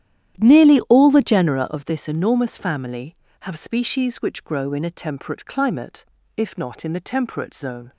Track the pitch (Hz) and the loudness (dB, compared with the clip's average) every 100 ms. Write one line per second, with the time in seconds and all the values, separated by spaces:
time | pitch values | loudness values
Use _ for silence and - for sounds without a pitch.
0 | _ _ _ - 220 302 302 277 - 254 | _ _ _ 0 6 8 8 6 4 6
1 | 285 285 - 202 170 135 - 147 143 156 | 6 4 4 2 2 0 -4 -6 -6 -8
2 | - 156 196 240 240 - 185 143 127 123 | -6 -4 0 0 -2 -6 -8 -6 -8 -10
3 | 135 _ _ _ - 160 - 233 240 - | -12 _ _ _ -12 -12 -6 -6 -4 -4
4 | 254 - - - _ 147 139 143 170 - | -4 -4 -8 -8 _ -6 -4 -6 -6 -8
5 | 156 139 - 147 - - 277 143 - - | -10 -10 -10 -12 -8 -4 -4 -4 -10 -16
6 | _ _ _ - 220 - 131 - 160 175 | _ _ _ -8 -8 -6 -10 -8 -8 -8
7 | - 262 240 226 - - 135 120 123 | -6 -6 -6 -8 -12 -10 -10 -10 -14